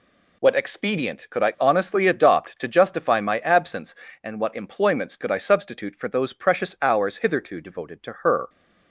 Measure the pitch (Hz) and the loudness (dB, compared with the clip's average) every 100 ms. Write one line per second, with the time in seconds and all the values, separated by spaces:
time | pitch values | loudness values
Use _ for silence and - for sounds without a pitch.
0 | _ _ _ _ 131 143 - - 202 196 | _ _ _ _ 2 2 -4 -6 -4 -2
1 | 113 78 - - 107 - 135 170 185 202 | -4 -8 -8 -2 -2 2 2 2 0 0
2 | 190 - 147 90 - - 123 160 185 160 | 2 4 6 6 0 -10 0 2 2 0
3 | - 113 104 110 156 175 160 98 78 - | -2 0 0 -4 2 2 2 -10 -10 -16
4 | - - 110 110 110 117 98 - 202 143 | -20 -16 -12 -4 -4 -4 -14 0 0 0
5 | 87 - - 95 - 101 - 120 104 _ | -4 -6 -4 -4 2 0 0 -10 -10 _
6 | 120 127 131 - - 180 180 - 139 110 | -4 -2 -4 -2 0 0 -4 -2 0 2
7 | 101 - 214 143 - 92 95 90 78 82 | 0 -2 -2 -2 -6 -14 -12 -12 -14 -14
8 | - - 170 113 - _ _ _ _ | -16 -2 0 0 -4 _ _ _ _